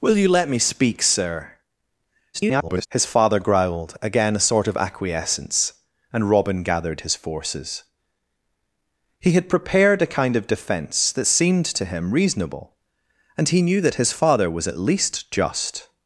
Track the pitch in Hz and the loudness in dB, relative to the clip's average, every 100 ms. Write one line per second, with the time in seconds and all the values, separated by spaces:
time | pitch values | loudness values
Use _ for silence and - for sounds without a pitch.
0 | - 208 190 180 165 123 - - 123 - | 2 4 4 4 2 0 -2 2 0 2
1 | - - 87 82 71 _ _ _ _ _ | 0 0 -2 -6 -10 _ _ _ _ _
2 | _ _ _ - 208 139 82 92 - 117 | _ _ _ -4 0 0 0 -4 -2 -4
3 | - 117 110 101 98 98 92 85 82 - | 0 4 4 2 2 2 2 -2 -8 -8
4 | 107 117 107 107 - 113 104 95 95 - | -2 0 2 2 2 2 0 -2 -4 -4
5 | 95 82 78 - 69 - - _ _ _ | -4 -4 -4 -8 -4 -4 -4 _ _ _
6 | _ 117 104 104 98 92 90 85 82 78 | _ -2 4 4 4 -4 -2 -2 -2 -6
7 | - - 82 78 - 76 78 - _ _ | -6 -8 -6 -8 -8 -10 -10 -14 _ _
8 | _ _ _ _ _ _ _ _ _ _ | _ _ _ _ _ _ _ _ _ _
9 | _ _ 180 175 180 180 - 190 196 202 | _ _ 2 2 2 -2 2 4 4 4
10 | 170 - 131 120 98 107 - 90 73 - | 0 0 2 0 0 -4 -2 -4 -2 -2
11 | - - 139 - 175 180 165 - 90 87 | -2 -2 -2 2 2 2 -2 -4 -4 -4
12 | 87 135 196 107 80 67 - _ _ _ | -2 0 0 0 -6 -6 -14 _ _ _
13 | _ _ _ - 156 180 175 196 160 - | _ _ _ -4 0 2 2 2 0 0
14 | 120 - 160 127 90 85 85 69 101 190 | -2 2 2 4 2 -2 -4 -2 0 0
15 | - - - - 90 - - - - _ | -2 -6 -6 -2 -2 -2 -8 -10 -18 _